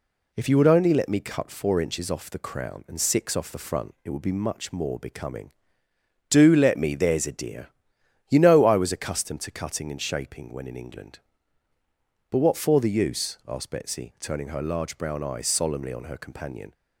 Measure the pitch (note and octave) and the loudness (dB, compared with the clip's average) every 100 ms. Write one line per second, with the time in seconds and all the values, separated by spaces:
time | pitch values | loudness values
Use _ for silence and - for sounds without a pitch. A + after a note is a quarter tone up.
0 | _ _ _ - A#2+ C#3 D3 E3 F3+ D3 | _ _ _ -6 2 6 8 6 6 2
1 | - G2 - - - - G2+ F2+ D#2+ - | 2 -4 -4 -8 -8 -4 0 0 0 -6
2 | F2 D#2+ - F#2 - - A#1 G1+ - D#2+ | -6 -6 -6 -12 -8 -8 -8 -10 -14 -4
3 | - A#2+ - F2 - - - C#2+ G#1 _ | 0 0 -2 -6 -6 -14 -4 -4 -4 _
4 | - C#2+ F#2 F#2+ G#2+ - - F2+ D2+ B1 | -8 -4 -2 -2 -4 -6 -10 -6 -6 -6
5 | B1+ - D2 A#1+ G1+ _ _ _ _ _ | -10 -10 -8 -10 -14 _ _ _ _ _
6 | _ _ _ D3 D3+ D#3+ C3+ C#2 D#2 C#2+ | _ _ _ 8 8 8 4 2 -2 2
7 | F2 D#2+ D2 C2 A#1+ G#1+ - _ _ _ | 2 2 -2 -8 -10 -10 -16 _ _ _
8 | _ _ _ C#3+ E3+ D#3+ A2+ G#2 F#2 F#2 | _ _ _ 6 8 8 8 4 2 -4
9 | - G2 - D2+ - - D#2+ - D2+ C#2+ | -6 -6 -6 -8 -10 -10 -8 -8 -8 -8
10 | - D2+ C2 - A#1 A#1+ C2 B1 B1 A#1+ | -6 -6 -6 -14 -14 -12 -12 -12 -14 -16
11 | G1+ - _ _ _ _ _ _ _ _ | -18 -20 _ _ _ _ _ _ _ _
12 | _ _ _ C3 D3+ - - D3+ A#2 G#2 | _ _ _ 2 2 2 2 2 4 0
13 | E2 B1 - - - B1+ - - - - | 0 -2 -8 -10 -10 -10 -8 -10 -8 -10
14 | A#1+ _ - D2 C#2+ D2 D2+ E2+ E2 - | -12 _ -8 -8 -6 -6 -4 -4 -6 -8
15 | D#2+ D2+ C#2+ B1 - - D#2+ C#2+ C2 A#1+ | -6 -6 -6 -6 -4 -2 -2 -4 -8 -10
16 | B1+ C2+ - - C#2+ A#1 G1+ _ _ _ | -10 -12 -14 -12 -12 -12 -16 _ _ _